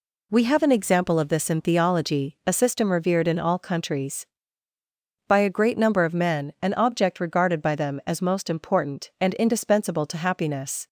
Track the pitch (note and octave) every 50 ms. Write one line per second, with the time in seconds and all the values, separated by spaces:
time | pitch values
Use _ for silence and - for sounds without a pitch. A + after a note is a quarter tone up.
0 | _ _ _ _ _ _ G#3 A#3+ A#3 A#3 D4 D#4 D#4+ D4 C4 G#3+ - - F#3 F3+
1 | F3+ - E3+ D#3+ D3+ D3 E3 D3+ - - E3 D#3+ - F3 E3+ E3+ E3 F3+ F3+ E3+
2 | D3 - D#3 C#3+ C3+ C#3 - _ _ F#3 F3+ - B3 B3 - - A3+ G3+ F3+ F3
3 | E3 F#3 F3 E3 E3 E3+ E3 F3 E3 E3 F3 F3+ - - F#3 E3+ - - D#3+ C#3
4 | C3+ C#3 - - - _ _ _ _ _ _ _ _ _ _ _ _ _ _ _
5 | _ _ _ _ _ _ G3+ G3+ G3+ G3+ F3+ - G#3+ A#3 - - A3 A3 G#3 F#3+
6 | E3+ D#3+ F3 E3+ F3 F3 D#3+ D3 C#3+ D3 - _ - F#3+ G3+ - A3 B3+ A#3+ -
7 | G3+ F#3 - - F3+ E3 - F3 F3+ F3+ F3 D3+ - D#3+ D3+ D3 D3+ C#3+ C#3 C#3
8 | _ - E3+ - F#3 F3+ F#3+ G3 - - E3 D#3+ - - G3+ F#3 C#3+ D3 C#3 -
9 | - - _ _ F#3 F#3+ F#3 - A#3 A3+ A#3 G#3+ - - G#3 G#3+ G#3 - E3+ E3+
10 | D3+ - - D#3+ E3 F#3 F3+ - E3+ D3+ D3 C3+ C3+ C#3 - - - _